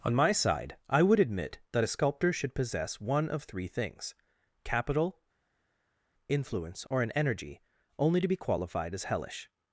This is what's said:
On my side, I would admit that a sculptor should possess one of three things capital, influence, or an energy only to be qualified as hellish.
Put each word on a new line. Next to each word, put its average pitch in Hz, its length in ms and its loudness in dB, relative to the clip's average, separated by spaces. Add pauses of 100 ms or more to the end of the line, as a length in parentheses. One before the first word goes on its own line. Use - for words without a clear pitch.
On 120 120 0
my 151 160 4
side, 73 460 0 (120)
I 143 140 6
would 208 160 6
admit 101 400 0 (140)
that 117 120 2
a 107 40 2
sculptor 156 460 0
should - 220 -6
possess 107 460 -4
one 139 280 0
of 147 140 -4
three 92 240 -6
things - 480 -6 (480)
capital, 147 560 0 (1080)
influence, 98 640 -4
or 131 120 2
an 117 100 -2
energy 110 500 -2 (360)
only 165 220 4
to 180 80 2
be 185 80 2
qualified 87 580 -2
as 95 100 -6
hellish. - 440 -4 (240)